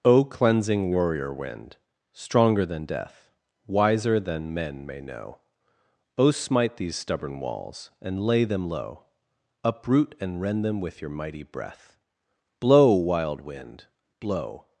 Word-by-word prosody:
O 125 Hz, +2 st, +8 dB
cleansing 110 Hz, -7 st, +2 dB
warrior 80 Hz, -6 st, 0 dB
wind, 70 Hz, -, -11 dB, 0.3 s
stronger 110 Hz, -5 st, +3 dB
than 80 Hz, -3 st, -8 dB
death, -, -, -9 dB, 0.4 s
Wiser 110 Hz, +3 st, +3 dB
than 80 Hz, -5 st, -6 dB
men 75 Hz, -5 st, -6 dB
may 70 Hz, -1 st, -11 dB
know; 70 Hz, -1 st, -13 dB, 0.8 s
O 135 Hz, +3 st, +6 dB
smite 120 Hz, -5 st, 0 dB
these 90 Hz, -4 st, -5 dB
stubborn 70 Hz, 0 st, -5 dB
walls 65 Hz, -2 st, -9 dB
and 95 Hz, +1 st, -6 dB
lay 115 Hz, +3 st, +3 dB
them 100 Hz, -6 st, -3 dB
low, 80 Hz, -3 st, -8 dB, 0.6 s
Uproot 120 Hz, +5 st, +1 dB
and 90 Hz, -2 st, -6 dB
rend 105 Hz, +2 st, -2 dB
them 105 Hz, -2 st, -2 dB
with 85 Hz, -3 st, -8 dB
your 75 Hz, -, -9 dB
mighty 75 Hz, 0 st, -9 dB
breath -, -, -13 dB, 0.6 s
Blow, 135 Hz, -1 st, +8 dB
wild 85 Hz, -6 st, 0 dB
wind, 70 Hz, -2 st, -15 dB, 0.3 s
blow! -, -, -6 dB
95 Hz, 135 wpm, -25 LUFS, 80-115 Hz, 0.8 s, O